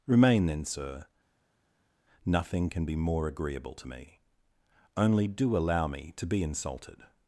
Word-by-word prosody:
"Remain, 120 -6 +7
then, 75 -1 -4
sir; 65 -1 -7 1.2
nothing 90 0 0
can 85 0 -3
be 80 0 -4
more 80 -1 -1
agreeable 75 -4 -7
to - - -15
me; 65 0 -15 0.8
only 105 0 +4
do 115 +3 0
allow 85 -1 +1
me 75 +4 -10
to - - -6
be 95 +1 0
insulted." 70 -4 -7
85 Hz, 140 wpm, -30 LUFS, 75-100 Hz, 1.2 s, Remain